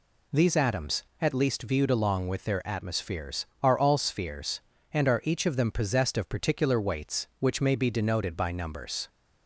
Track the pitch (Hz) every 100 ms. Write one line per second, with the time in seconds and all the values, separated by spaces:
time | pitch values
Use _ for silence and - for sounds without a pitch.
0 | _ _ _ 139 175 156 131 101 76 -
1 | - _ 156 127 139 - 107 135 139 120
2 | 104 95 92 95 - 98 - 98 92 -
3 | - 87 69 - - _ 135 127 143 147
4 | - - 85 73 - - _ _ _ 151
5 | 131 117 156 165 180 131 113 - 101 127
6 | 127 120 101 110 - - 143 120 101 78
7 | 76 - - _ 131 - 135 131 123 113
8 | 110 113 92 82 90 87 82 76 62 -
9 | - _ _ _